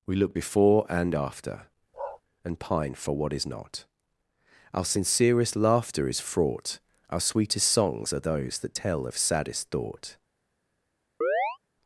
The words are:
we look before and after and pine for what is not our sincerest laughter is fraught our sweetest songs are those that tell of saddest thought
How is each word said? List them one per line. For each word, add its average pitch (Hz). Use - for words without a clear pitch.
we 95
look 98
before 101
and 87
after 67
and 85
pine 76
for 71
what 73
is 69
not -
our 92
sincerest 120
laughter 107
is 60
fraught -
our 87
sweetest -
songs 71
are 71
those 73
that -
tell 76
of -
saddest -
thought -